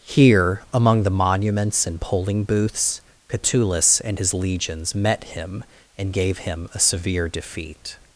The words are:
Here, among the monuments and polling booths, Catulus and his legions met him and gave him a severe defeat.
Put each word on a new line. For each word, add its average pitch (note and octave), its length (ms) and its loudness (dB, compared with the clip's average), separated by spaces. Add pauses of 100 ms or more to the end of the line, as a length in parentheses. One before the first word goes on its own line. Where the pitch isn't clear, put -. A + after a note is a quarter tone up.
Here, G2 600 6 (100)
among A2+ 300 4
the G2 60 2
monuments G2+ 760 0
and E2+ 140 -8
polling G2+ 460 -2
booths, - 560 -2 (280)
Catulus G2+ 720 0
and G#2+ 160 -6
his F#2+ 180 -2
legions F2+ 640 -4
met G#2 300 -2
him F#2+ 400 -12 (320)
and G2 160 -6
gave F#2+ 260 -2
him E2+ 340 -8
a G2 60 -10
severe F2+ 480 -2
defeat. - 720 -12 (180)